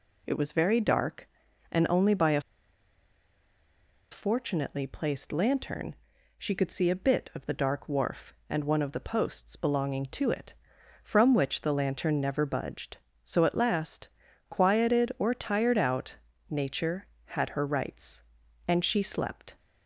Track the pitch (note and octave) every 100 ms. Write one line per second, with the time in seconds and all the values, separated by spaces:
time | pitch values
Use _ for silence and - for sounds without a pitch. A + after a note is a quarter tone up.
0 | _ _ - C#3 D3 - F3 A#3+ G#3 B2
1 | C3 - - _ _ _ _ E3+ E3 F3+
2 | G3 G3 D#3 D3 - _ _ _ _ _
3 | _ _ _ _ _ _ _ _ _ _
4 | _ - G3 A#3+ - E3 C#3 C#3+ C3+ -
5 | D#3 C#3 - D3 A3 C4+ - - - -
6 | _ _ _ _ - F#3+ F#3 - F3 F#3
7 | C4+ A#3 - D3 - C#3+ C3+ C#3+ - C#3
8 | A#2+ - - _ _ D3+ C#3+ D3+ C#3+ C3+
9 | - A3+ D#3+ - - - D3 C#3+ C#3 C3+
10 | C#3 - C#4 - - - _ _ - -
11 | - - B3+ A#3+ C#3 - D3+ C#3+ C#3 C3+
12 | D#3+ D3+ C#3 C#3 D3 C3 D2 - - -
13 | _ _ - F3 E3 - A#3+ E3+ D#3+ -
14 | - _ _ _ _ - F#3 G#3+ A#3 A#3+
15 | A#3+ - G#3+ B3 - G#3 A#3 A#3 C3+ C3
16 | - - _ _ _ D3 C3+ - E3 F#3
17 | - _ - - C3+ - C#3+ C#3+ - -
18 | - - _ _ _ _ - F3 - G#3
19 | G3 - - - - - _ _